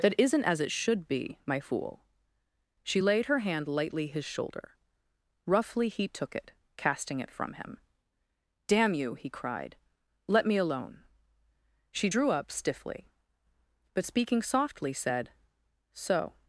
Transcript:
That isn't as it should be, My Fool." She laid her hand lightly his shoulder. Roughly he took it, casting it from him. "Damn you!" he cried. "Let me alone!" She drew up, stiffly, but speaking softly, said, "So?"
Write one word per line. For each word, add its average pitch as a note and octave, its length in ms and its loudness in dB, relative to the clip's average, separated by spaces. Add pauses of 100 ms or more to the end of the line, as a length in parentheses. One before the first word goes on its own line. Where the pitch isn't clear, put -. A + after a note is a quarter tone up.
That G3+ 160 6
isn't C4+ 260 6
as E3+ 160 2
it D3 120 -2
should G#3 360 0
be, - 380 -4
My C#3 140 0
Fool." - 460 -4 (800)
She - 180 0
laid G#3 280 2
her C#4+ 120 2
hand E3 280 -2
lightly D3+ 400 -2
his C#3+ 180 -4
shoulder. - 520 -8 (680)
Roughly A3+ 440 2
he G3 200 -2
took - 260 -8
it, - 180 -8 (240)
casting C#3+ 420 -2
it - 120 -8
from - 240 -8
him. - 240 -14 (880)
"Damn G#3+ 260 4
you!" C#3 220 -2
he - 140 -10
cried. G#2+ 460 -8 (520)
"Let G#3+ 180 4
me G#3 120 2
alone!" C#3 460 -2 (880)
She - 180 0
drew A#3+ 240 2
up, D3 200 -2
stiffly, - 560 -6 (840)
but F#3 120 -2
speaking A#3+ 380 0
softly, B3+ 500 0
said, B2 380 -2 (600)
"So?" - 420 -2 (140)